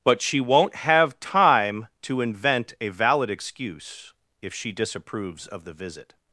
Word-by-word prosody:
But 125 - +3
she 140 - 0
won't 130 +1 +3
have 160 -3 +3
time 105 - +3 0.2
to 130 -1 -4
invent 120 +2 -1
a 110 - -4
valid 95 - +1
excuse, - - -11 0.3
if - - -11
she - - -7
disapproves 95 -7 -8
of 100 -4 -15
the 85 - -15
visit." 90 +1 -15
115 Hz, 150 wpm, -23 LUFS, 100-135 Hz, 0.3 s, But